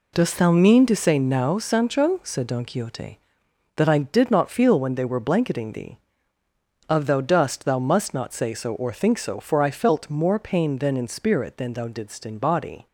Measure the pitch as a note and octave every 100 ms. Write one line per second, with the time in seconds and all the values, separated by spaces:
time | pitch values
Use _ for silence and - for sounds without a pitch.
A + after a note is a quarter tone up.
0 | _ - E3+ - F3 E3+ F#3+ A#3+ B3+ G#3
1 | - D3 C3 C3 B2+ G3 - A3+ A#3 -
2 | D4+ F#4 - - A#2 B2 A#2+ C3 A#2 -
3 | A1+ G#2 _ _ _ _ _ - D#3 D3
4 | C3+ A3+ B3+ F#3+ C#3+ - B3+ E3+ C3 C3
5 | B2+ B2+ A2+ F#3 B3 - A2 - G1+ -
6 | _ _ _ _ _ _ _ _ - D#3
7 | D3 C#3 C3 F3+ C3+ - - C3 B2+ F#3
8 | - C#3 A2+ - A#2 A2 A#2+ A2 B2 G#2+
9 | G3+ A#3 - G2+ - D3+ C#3+ - A#3 D#3
10 | - D3+ E3+ G#3+ - F3+ D#3+ C3+ C#3+ C3
11 | A#2+ - A3 F3+ F#2 - B2 A#2 A#2 A2+
12 | G#2 - A2+ G#2+ C#3 E3+ - D#2+ -